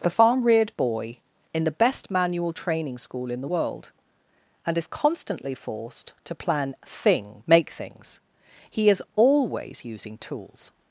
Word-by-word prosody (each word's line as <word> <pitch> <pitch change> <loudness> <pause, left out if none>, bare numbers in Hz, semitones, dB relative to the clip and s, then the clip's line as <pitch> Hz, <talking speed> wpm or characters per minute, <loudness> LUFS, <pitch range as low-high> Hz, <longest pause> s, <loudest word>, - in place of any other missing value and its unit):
The 175 - +3
farm 230 +7 +5
reared 225 -2 +5
boy 115 0 -2 0.4
in 160 0 0
the 160 - +1
best 235 - +1
manual 175 -2 0
training 160 -6 -3
school 125 +1 -7
in 120 +1 -4
the 135 - -5
world 170 +4 -3 0.7
and 170 0 0
is 170 - 0
constantly 200 - -1
forced 115 0 -9
to 170 - -6
plan 145 -5 -1
thing, 105 +1 0
make 165 0 +7
things; - - -8 0.5
he 215 -1 +5
is 200 - +3
always 260 - +3
using 110 -1 -8
tools. - - -9
165 Hz, 150 wpm, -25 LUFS, 125-210 Hz, 0.7 s, make